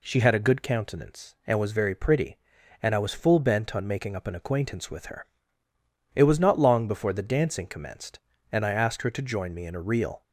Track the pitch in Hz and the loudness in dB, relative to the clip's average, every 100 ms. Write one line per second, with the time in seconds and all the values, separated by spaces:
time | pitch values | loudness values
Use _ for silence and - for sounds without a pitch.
0 | - 131 117 110 107 127 - 85 104 85 | 0 4 4 4 2 2 0 -4 -4 -10
1 | - - - _ - 107 104 107 104 95 | -14 -16 -20 _ -2 0 0 0 0 0
2 | - 156 - - _ _ _ - 110 107 | 2 2 2 -8 _ _ _ -4 0 0
3 | 101 - 170 170 131 107 110 104 101 101 | -2 0 4 4 4 0 0 -6 -4 -4
4 | 104 92 - 92 - 139 135 95 - 76 | -4 -6 -8 -10 -4 -2 -2 -6 -10 -12
5 | - - - _ _ _ _ _ _ _ | -12 -16 -16 _ _ _ _ _ _ _
6 | _ - 143 151 185 180 135 120 110 104 | _ 4 4 6 2 4 4 4 0 -2
7 | 104 98 101 131 156 - 87 - 73 - | -2 -4 -2 -2 0 -4 -8 -10 -12 -14
8 | - - _ _ _ 107 104 104 113 - | -18 -20 _ _ _ -4 -2 0 0 0
9 | 123 127 135 110 90 85 85 87 90 117 | -4 -4 -4 -4 -4 -6 -8 -8 -2 0
10 | 78 - _ | 0 -6 _